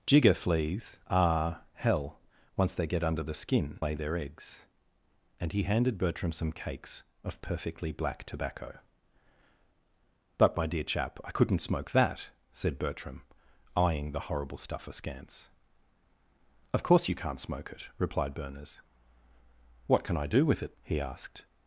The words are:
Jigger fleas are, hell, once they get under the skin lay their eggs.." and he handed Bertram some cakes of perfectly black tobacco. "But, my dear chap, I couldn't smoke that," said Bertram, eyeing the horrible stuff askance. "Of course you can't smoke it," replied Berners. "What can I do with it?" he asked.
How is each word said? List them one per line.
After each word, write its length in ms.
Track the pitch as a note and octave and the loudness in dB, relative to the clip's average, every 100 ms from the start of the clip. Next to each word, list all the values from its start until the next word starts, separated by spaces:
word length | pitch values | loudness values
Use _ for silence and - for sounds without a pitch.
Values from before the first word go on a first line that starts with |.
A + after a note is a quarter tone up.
| - | 6
Jigger 260 | D3 A#2+ | 8 8
fleas 640 | E2+ - D#2+ D#2 G2 - - - | 6 2 2 2 -2 -6 -14 0
are, 540 | F#2 F2 D#2+ E2 E2+ - | 4 4 4 0 -4 -14
hell, 440 | - B2 E2+ C#2+ - _ _ _ - | -2 2 2 -2 -12 _ _ _ 0
once 160 | F#2+ | 2
they 140 | - E2 | 2 0
get 160 | F2 | 2
under 200 | E2 D#2+ | 2 0
the 120 | D#2 | 0
skin 440 | D2+ - B2 D2 - | -4 2 2 2 -2
lay 140 | D#2 | -2
their 220 | D2+ D2+ E2+ | -2 -2 -2
eggs.." 500 | C#2+ D2 - - - _ _ _ _ _ _ _ | -4 -8 -16 -16 -20 _ _ _ _ _ _ _
and 120 | E2 | -2
he 80 | G2 | 0
handed 360 | F#2 A2 B2 G2 | 2 2 2 2
Bertram 360 | F2+ - F2 | -2 0 -4
some 180 | - D#2+ | -2 -4
cakes 500 | - - C2+ - - _ _ | -4 -8 -8 -10 -12 _ _
of 160 | F#2 - | -10 -8
perfectly 520 | - D#2+ E2+ - D#2+ | -6 -4 -4 -4 -6
black 320 | D#2 D2+ - | -2 -4 -6
tobacco. 540 | - C#2 C#2+ - B1 - _ _ _ _ _ _ _ _ _ _ _ _ _ _ _ - | -12 -6 -6 -6 -14 -14 _ _ _ _ _ _ _ _ _ _ _ _ _ _ _ 4
"But, 180 | G#2+ | 6
my 120 | - D#2+ | 6 0
dear 180 | E2 | -2
chap, 340 | D2 - C2 - | -2 -2 -4 -8
I 80 | - | -8
couldn't 300 | - A#2+ F2+ | 2 4 4
smoke 300 | - D2 - | 2 -2 0
that," 360 | B2+ B2 - - _ _ | 2 2 -2 -14 _ _
said 260 | - F2 C#2 | -4 -4 -2
Bertram, 440 | D2 C#2+ - C2+ - - _ _ _ | -6 -6 -10 -12 -18 -20 _ _ _
eyeing 380 | - F2+ D#2 D2 | 2 2 2 -2
the 160 | C#2+ - | -6 -4
horrible 300 | D#2 C#2+ C#2 | -4 -4 -8
stuff 280 | - C#2 - | -8 -10 -8
askance. 600 | - - C2+ - - - _ _ _ _ _ _ _ _ _ _ _ _ | -8 -8 -10 -12 -14 -16 _ _ _ _ _ _ _ _ _ _ _ _
"Of 80 | - | -4
course 260 | - F3 - | 6 6 6
you 80 | F2+ | -2
can't 240 | D#2 C#2 | -4 -6
smoke 300 | - C#2+ - | -6 -6 -8
it," 160 | - - - | -12 -14 -4
replied 360 | F2 - C#2+ | -2 0 -2
Berners. 480 | C#2+ C#2 C#2 D2 - _ _ _ _ _ - - - - - - | -4 -8 -10 -14 -18 _ _ _ _ _ -20 -20 -20 -20 -18 0
"What 180 | C3 | 0
can 140 | - D#2+ | 2 -2
I 80 | D2 | 2
do 180 | A2+ | 2
with 180 | D#3+ F#2 | 4 0
it?" 140 | D2 _ | -2 _
he 180 | - D2+ | -4 -2
asked. 460 | C#2 B1+ - - - _ | -2 -8 -14 -18 -20 _